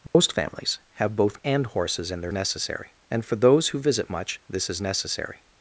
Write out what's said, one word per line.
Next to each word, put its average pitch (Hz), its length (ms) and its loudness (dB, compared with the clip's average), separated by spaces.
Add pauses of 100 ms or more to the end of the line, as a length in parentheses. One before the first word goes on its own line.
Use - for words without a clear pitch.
Most - 300 4
families - 480 -4 (140)
have 107 220 -2
both 104 260 2
and 139 240 0
horses 87 440 -4
in 87 100 -6
their 87 120 -6
necessary, - 600 -6 (160)
and 117 160 -2
for - 120 -2
those 131 320 6
who 143 100 -2
visit 135 320 0
much 90 400 -6
this 92 200 -4
is 90 120 -4
necessary. - 600 -4 (180)